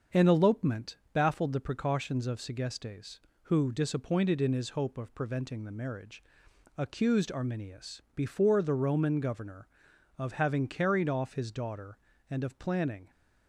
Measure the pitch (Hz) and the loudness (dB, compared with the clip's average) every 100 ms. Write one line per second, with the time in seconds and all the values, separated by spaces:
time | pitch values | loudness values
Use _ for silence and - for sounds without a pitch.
0 | _ 180 180 165 196 226 147 110 117 - | _ 6 8 8 6 4 0 -2 -8 -18
1 | _ 151 151 - 156 135 - 127 143 139 | _ 2 2 2 -2 -2 -4 -4 0 -2
2 | - 131 120 117 - 120 127 - 113 98 | 0 -2 -2 -6 -8 -6 -6 -6 -12 -14
3 | - - _ _ - 165 139 117 151 143 | -18 -20 _ _ 0 2 2 0 -2 -4
4 | - 180 190 151 135 127 120 - 135 - | 0 0 2 2 2 0 -2 -2 -4 -4
5 | 113 - 120 127 131 113 107 104 131 104 | -12 -8 -4 -4 -4 -8 -8 -6 -6 -8
6 | 101 - _ _ - _ - - 139 - | -12 -20 _ _ -20 _ -16 -6 -6 0
7 | 226 226 175 139 127 113 98 92 - - | 2 2 0 -4 -4 -4 -10 -14 -16 -18
8 | _ - 139 - 202 208 156 135 139 151 | _ -6 -6 2 4 4 2 0 2 2
9 | 156 151 131 113 104 95 - _ _ _ | 2 0 -2 -4 -10 -14 -20 _ _ _
10 | _ - 131 - 151 143 131 - 180 196 | _ -8 -8 0 0 2 -2 0 2 2
11 | 156 131 131 - 117 107 117 101 98 - | 2 -2 -2 -4 -6 -6 -6 -8 -12 -18
12 | _ _ _ 135 127 - 180 180 151 101 | _ _ _ -4 -4 -6 -2 0 -2 -4
13 | 92 _ _ _ | -16 _ _ _